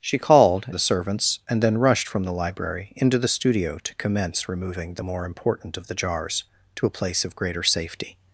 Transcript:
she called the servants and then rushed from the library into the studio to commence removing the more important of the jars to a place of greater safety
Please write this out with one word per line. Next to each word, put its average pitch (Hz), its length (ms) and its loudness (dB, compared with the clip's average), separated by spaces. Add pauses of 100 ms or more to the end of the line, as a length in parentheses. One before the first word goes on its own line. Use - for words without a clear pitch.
she - 140 -2
called 107 520 6
the 92 100 -6
servants 98 600 0 (100)
and 113 120 2
then 110 180 4
rushed 127 280 4
from 98 160 -4
the 92 80 -4
library 87 640 -6
into 127 240 4
the 123 80 0
studio 92 520 0
to - 160 -12
commence 101 520 -2
removing 90 460 -6
the 87 100 -8
more 90 240 -6
important 92 520 -4
of 92 100 -16
the 113 80 -8
jars 82 480 -4 (320)
to - 100 -2
a 104 60 0
place - 320 -2
of 90 120 -8
greater 85 280 -4
safety - 560 -2 (140)